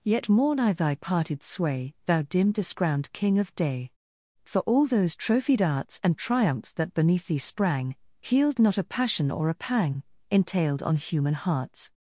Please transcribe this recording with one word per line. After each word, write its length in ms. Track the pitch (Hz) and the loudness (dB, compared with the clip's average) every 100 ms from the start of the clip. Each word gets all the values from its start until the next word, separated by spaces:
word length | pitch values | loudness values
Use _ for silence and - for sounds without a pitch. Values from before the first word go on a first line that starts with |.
Yet 240 | 214 226 - | 0 -2 2
mourn 300 | 208 285 285 | 2 2 2
I 140 | 233 | 0
thy 220 | 180 156 | 0 0
parted 480 | 143 - 180 165 147 | -2 -2 -2 -2 -4
sway, 500 | - - 165 131 127 - - | -6 -2 -2 -2 -6 -8 -2
Thou 160 | 165 | -2
dim, 280 | 147 180 196 | 0 2 2
discrowned 640 | 208 190 - 170 143 139 | 0 -4 0 0 0 -4
king 240 | - 202 196 | -4 0 0
of 160 | 202 | 0
day; 380 | - 156 127 127 _ _ _ _ _ | -2 -2 -2 -8 _ _ _ _ _
For 180 | - 196 | -4 -4
all 260 | - 254 294 | 0 2 2
those 280 | 226 175 | 2 0
trophied 460 | - - 233 277 247 | -2 0 0 2 2
arts 380 | 175 139 - - | 2 0 -4 -2
And 140 | 175 160 | 0 0
triumphs 560 | - 247 196 131 - | 0 2 2 0 -6
that 220 | - 165 | -6 -2
beneath 320 | - 160 180 - | 2 2 2 0
thee 100 | 147 | -2
sprang, 580 | - - 190 139 131 - - _ | -2 0 0 0 -4 -8 -18 _
Healed 380 | - 262 294 262 | -2 2 2 4
not 220 | 220 196 | 2 2
a 40 | |
passion 460 | 180 - 247 - 143 | -4 -2 -2 0 -2
or 180 | - 156 | 0 -2
a 60 | |
pang 480 | 165 - 247 156 139 - - _ | -4 -2 0 0 -2 -10 -20 _
Entailed 500 | 196 185 190 156 139 | 0 2 0 0 0
on 140 | - | -2
human 400 | 156 - 156 143 | -2 -2 -2 0
hearts. 560 | 147 185 139 131 - - _ _ | -2 -2 -2 -4 -10 -12 _ _